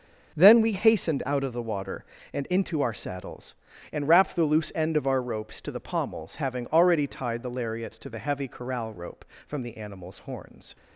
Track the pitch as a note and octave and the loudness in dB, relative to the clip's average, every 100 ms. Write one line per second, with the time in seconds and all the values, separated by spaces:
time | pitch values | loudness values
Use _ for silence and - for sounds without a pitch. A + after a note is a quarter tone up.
0 | _ - _ - F#3+ A#3 A3+ F#3+ A3+ A3+ | _ -20 _ 8 8 10 4 4 4 4
1 | - C#3+ - C#3+ C3+ A#2+ A2+ G2+ G2 F#2 | 0 -2 0 -2 -2 -4 -4 -4 -4 -8
2 | - - - C#3 C#3+ F3+ - D#3 B2+ A2 | -10 -20 -8 -6 0 0 0 0 -2 -2
3 | - F#2 F2+ - - - _ - - D3+ | -8 -8 -8 -12 -14 -20 _ -20 -8 -4
4 | C#3+ E3+ F#3+ - D#3 D#3 - E3+ D#3+ D#3 | 6 6 6 2 4 2 2 -2 0 0
5 | C3+ C3 B2 A2 G#2+ - - A#2+ - F3 | 2 0 0 -4 -6 -10 -8 -8 -4 -4
6 | C3 F2 D#2+ - C#3 B2 A#2+ D#3+ F3+ D#3+ | -2 -6 -10 -4 -4 -4 2 4 6 4
7 | C#3+ - B2+ A#2 B2 B2 A#2 A2+ A2 - | 0 -2 -4 -4 -4 -4 -4 -4 -6 -10
8 | C3+ G#2+ B2 C#3 C3+ - B2 B2+ A2+ F#2 | -10 -6 -4 -4 -4 -6 -6 -4 -6 -6
9 | F2 - - - - D3 A#2+ - G#2 F#2+ | -10 -10 -20 -20 -8 -6 -6 -8 -10 -10
10 | F2+ - - A#2+ - - - - _ | -10 -12 -10 -10 -10 -16 -18 -18 _